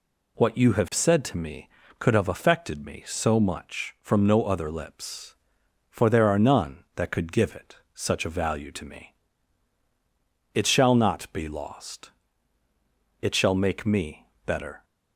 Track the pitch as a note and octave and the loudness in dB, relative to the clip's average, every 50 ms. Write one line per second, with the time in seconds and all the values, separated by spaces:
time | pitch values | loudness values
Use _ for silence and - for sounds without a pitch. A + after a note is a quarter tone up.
0 | _ _ _ _ _ _ _ - A#2 A2 - B2 B2 A#2+ G2 G#2+ F#2 - - - | _ _ _ _ _ _ _ 0 0 0 4 4 4 4 4 2 -2 -2 -2 0
1 | - E3+ E3+ D#3+ B2 - - F2 E2 D2+ C#2+ C#2 - _ _ _ _ _ _ _ | 2 2 2 2 0 -4 -8 -8 -8 -8 -10 -14 -16 _ _ _ _ _ _ _
2 | - - A2 G#2+ F#2 G#2 G#2 - - E3+ E3+ E3 - - D#2 D2 C#2+ - - - | 0 2 4 4 2 0 -4 0 2 2 2 2 -2 -10 -10 -10 -10 -14 -16 -16
3 | - - - - - A#2 A2 A2+ G#2 F#2+ E2 - - _ - - - - _ _ | -14 -12 -10 -2 0 2 4 4 2 2 0 -6 -10 _ -10 -10 -10 -12 _ _
4 | _ - A2 G#2 G2+ G2+ G#2+ A2+ A#2 G2+ F#2+ E2+ E2 D2+ D#2+ D#2+ D2+ D#2 _ _ | _ 0 2 2 4 4 4 2 2 0 -4 -4 -4 -8 -8 -8 -10 -12 _ _
5 | - - - - - - _ _ _ _ _ _ _ _ _ _ _ _ _ - | -16 -16 -14 -16 -18 -20 _ _ _ _ _ _ _ _ _ _ _ _ _ 0
6 | A#2+ A2+ A#2 A#2 A2 G#2 G2+ G2+ G#2+ C3 C#3+ A#2+ E2 C#2 C2+ - _ _ _ - | 2 4 4 4 4 4 4 4 4 4 4 4 0 -2 -10 -18 _ _ _ -8
7 | F2+ - - - E2+ E2+ - A2+ G#2+ - - - _ _ - _ _ _ _ - | -6 -4 -4 -6 -6 -2 0 0 0 0 -2 -18 _ _ -20 _ _ _ _ -12
8 | - - F#2 - - E2+ D#2+ F2+ E2 D#2+ D#2 D2 D2 C#2+ D2 - D2 C#2 C#2 - | -4 -4 -4 -2 -4 -6 -4 -4 -4 -4 -4 -6 -10 -12 -14 -16 -16 -16 -16 -18
9 | - - _ _ _ _ _ _ _ _ _ _ _ _ _ _ _ _ _ _ | -20 -20 _ _ _ _ _ _ _ _ _ _ _ _ _ _ _ _ _ _
10 | _ _ _ _ _ _ _ _ _ _ _ A#2+ G#2 - - - C3 B2+ B2 A#2+ | _ _ _ _ _ _ _ _ _ _ _ -2 -2 0 2 4 4 6 6 6
11 | A2+ G2 E2+ - - - - E2 D#2+ D2+ D2+ D2+ C#2+ - - - - - - - | 4 2 0 -2 -10 -12 -10 -8 -8 -8 -8 -8 -10 -10 -14 -16 -16 -18 -16 -18
12 | - - _ _ _ _ _ _ _ _ _ _ _ _ _ _ _ _ _ _ | -20 -20 _ _ _ _ _ _ _ _ _ _ _ _ _ _ _ _ _ _
13 | _ _ _ _ - G2+ - - - G2+ F#2+ F#2+ G2 F#2+ F2 - - G#2+ G#2 G2+ | _ _ _ _ -6 -4 0 2 2 2 2 2 0 -2 -2 -2 -2 0 0 0
14 | D#2+ D2+ D2+ _ _ _ _ _ _ - E2+ D2+ D2 C#2+ - - _ _ _ _ | -2 -4 -10 _ _ _ _ _ _ -6 -6 -6 -6 -10 -16 -16 _ _ _ _
15 | _ _ _ | _ _ _